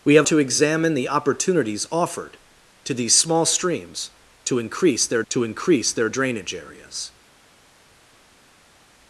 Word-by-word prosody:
We 145 - +5
have 150 -2 +7
to 155 +1 +3
examine 150 +4 +2
the 125 - -3
opportunities 150 - -1
offered 170 +1 -4 0.4
to - - -5
these 120 -2 +4
small 165 -1 +5
streams 160 - -1 0.4
to 130 - 0
increase 115 -3 +1
their - - -1
to 130 - -1
increase 110 -3 0
their - - -1
drainage 115 -6 -3
areas. - - -11
145 Hz, 125 wpm, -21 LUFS, 115-160 Hz, 0.4 s, have